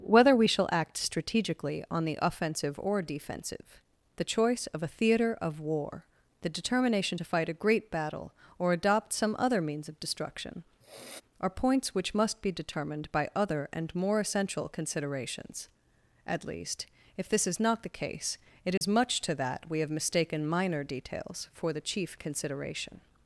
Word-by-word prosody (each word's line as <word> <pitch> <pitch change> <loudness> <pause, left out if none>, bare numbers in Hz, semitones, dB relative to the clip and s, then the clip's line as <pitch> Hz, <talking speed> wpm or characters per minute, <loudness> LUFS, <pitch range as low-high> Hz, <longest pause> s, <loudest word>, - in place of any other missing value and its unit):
Whether 245 +6 +10
we 225 -3 +7
shall 195 -2 +4
act 165 -3 +1
strategically 165 -4 -1
on 165 - 0
the 155 -2 -2
offensive 160 -4 0
or 200 +1 0
defensive, 150 -4 -8 0.4
the - - 0
choice 235 +2 +2
of 155 - -7
a 165 -4 -4
theatre 230 0 +4
of 160 -1 -4
war, 155 +2 -4 0.4
the 175 - -2
determination 200 +2 +2
to 170 - -5
fight 165 -1 +1
a 165 - -2
great 215 +5 +3
battle, 155 -2 -4 0.3
or 180 0 +4
adopt 205 +4 +3
some 215 -1 +2
other 250 -4 +4
means 150 -1 -4
of 155 0 -13
destruction, - - -5 0.8
are 185 - 0
points 260 +6 +2
which 190 +2 -1
must 220 +1 +2
be 195 - 0
determined 150 -2 -6
by 150 -2 +1
other 155 -8 0
and 165 -1 -5
more 195 +4 +2
essential 200 -1 0
considerations, 145 -6 -5 0.6
at - - -3
least, - - -5 0.3
if 190 - -5
this 215 -3 +5
is 185 +1 -1
not 225 0 +3
the - - -7
case, - - -4 0.3
it 180 - 0
is 195 +1 +2
much 240 +4 +4
to 165 - 0
that 135 +4 -3
we 155 0 -1
have 155 -1 0
mistaken 155 0 +1
minor 170 -2 +1
details 135 -2 -8
for 165 - -2
the 150 -1 -6
chief 170 +2 -3
consideration. 145 -2 -5
175 Hz, 170 wpm, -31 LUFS, 155-210 Hz, 0.8 s, Whether